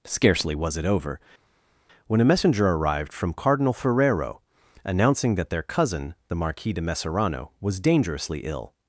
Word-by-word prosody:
Scarcely 75 -2 +3
was 80 +1 -3
it 80 - -5
over, 90 -8 -1 0.9
when 110 +1 +2
a - - +6
messenger 150 - +5
arrived 75 -3 -1
from 85 -2 -4
Cardinal 135 - +2
Ferrero, 130 +1 +1 0.4
announcing 115 +4 +2
that 90 -4 -4
their - - -3
cousin, 70 +4 -2
the 85 - -4
Marquis 85 +7 -4
de 85 - -5
Messerano, 85 -1 -3
was 100 -2 -3
dangerously 135 - +1
ill. - - -8
95 Hz, 150 wpm, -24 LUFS, 80-125 Hz, 0.9 s, a